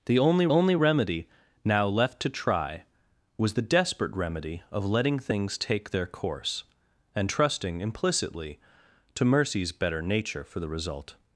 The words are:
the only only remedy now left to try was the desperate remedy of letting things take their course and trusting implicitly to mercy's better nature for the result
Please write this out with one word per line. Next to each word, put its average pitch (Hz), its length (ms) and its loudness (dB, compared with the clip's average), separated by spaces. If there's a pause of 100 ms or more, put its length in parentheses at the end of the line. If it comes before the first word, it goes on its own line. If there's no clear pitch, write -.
the 123 140 4
only 170 300 4
only 180 260 4
remedy 147 540 2 (340)
now 104 240 4
left 110 340 0
to 139 80 -2
try 82 540 -2 (540)
was 107 160 2
the 123 80 0
desperate 143 540 0
remedy 82 560 -4
of 101 140 -2
letting 123 340 2
things 101 380 -2
take - 340 -2
their 90 160 -2
course - 560 -6 (520)
and 98 140 -2
trusting 92 520 -2
implicitly 98 800 -4 (560)
to 127 100 0
mercy's 123 460 2
better 82 300 -4
nature 98 420 -2
for - 160 -10
the 82 100 -4
result 78 480 -8 (180)